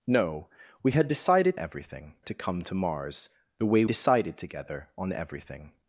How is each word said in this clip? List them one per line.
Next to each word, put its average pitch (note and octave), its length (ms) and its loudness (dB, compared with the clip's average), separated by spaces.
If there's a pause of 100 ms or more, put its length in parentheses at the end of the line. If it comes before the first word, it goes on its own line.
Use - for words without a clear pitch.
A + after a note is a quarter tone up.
No, F2 420 2 (320)
we C3+ 120 2
had D3+ 160 2
decided F#3 520 4
everything D2+ 680 -12
to - 140 -8
come F2+ 280 -4
to - 120 -8
Mars D2+ 540 -2 (300)
the A2+ 60 0
way A2 200 6
decided A2+ 540 2
together D2 600 -10
on F#2 140 -4
everything. D2 600 -10 (160)